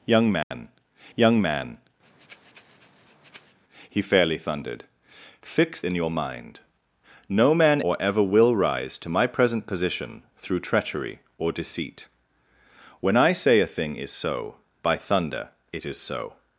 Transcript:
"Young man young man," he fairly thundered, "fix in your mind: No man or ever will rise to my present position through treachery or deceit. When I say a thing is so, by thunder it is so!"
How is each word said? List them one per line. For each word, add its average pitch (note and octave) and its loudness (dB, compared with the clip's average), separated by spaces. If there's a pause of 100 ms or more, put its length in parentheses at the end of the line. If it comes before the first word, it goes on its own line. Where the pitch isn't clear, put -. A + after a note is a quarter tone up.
"Young A2+ 4
man D2 -4 (460)
young A2+ 4
man," C#2 -4 (2000)
he G2+ -2
fairly E2+ 4
thundered, C#2+ -8 (560)
"fix - -2
in F2+ -2
your E2 -2
mind: C2 -8 (680)
No A2+ 4
man D3+ 4
or F2 0
ever G2+ 0
will A2 4
rise C2+ -2
to - -12
my F2 0
present A#2 0
position E2 -6 (140)
through F2+ -4
treachery C#2 -4 (160)
or E2 -2
deceit. - -8 (920)
When G2 2
I D3 4
say B2+ 4
a F2 2
thing D2+ -6
is C2+ -8
so, B1 -6 (260)
by E2 2
thunder D2+ -4 (220)
it - -8
is C#2+ -8
so!" A1+ -6 (240)